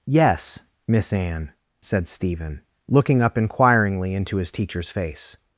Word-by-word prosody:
'Yes, 155 +3 +3 0.2
Miss 110 -3 +3
Anne,' 85 -6 -4 0.3
said 95 -5 -2
Stephen, 80 -5 -5 0.3
looking 140 0 +4
up 115 +1 +1
inquiringly 105 -5 +3
into 95 0 -3
his 90 -2 -2
teacher's 90 -5 -5
face. 80 -3 -5
95 Hz, 130 wpm, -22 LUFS, 85-115 Hz, 0.3 s, looking